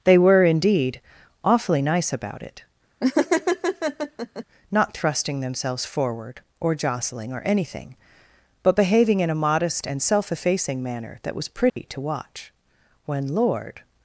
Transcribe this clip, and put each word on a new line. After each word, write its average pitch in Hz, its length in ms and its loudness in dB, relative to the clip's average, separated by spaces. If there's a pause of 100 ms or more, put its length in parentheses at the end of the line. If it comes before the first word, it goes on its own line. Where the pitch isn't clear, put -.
They 185 140 8
were, 190 260 8
indeed, 160 560 2 (440)
awfully 185 380 2
nice 160 320 0
about 104 280 -8
it, - 220 -18 (2000)
not 208 240 0
thrusting 147 440 -2
themselves 127 460 -6
forward 117 560 -4 (180)
or 165 160 0
jostling 123 580 -6
or 123 80 -8
anything, 180 540 -2 (680)
but 185 120 4
behaving 208 440 4
in 170 100 0
a 156 60 0
modest 156 520 0
and 139 140 -6
self 208 300 0
effacing 165 500 -2
manner 120 420 -8
that - 120 -8
was - 120 -8
pretty - 420 0
to - 120 -10
watch. - 500 -8 (540)
When 139 220 -4
Lord 147 580 -2 (180)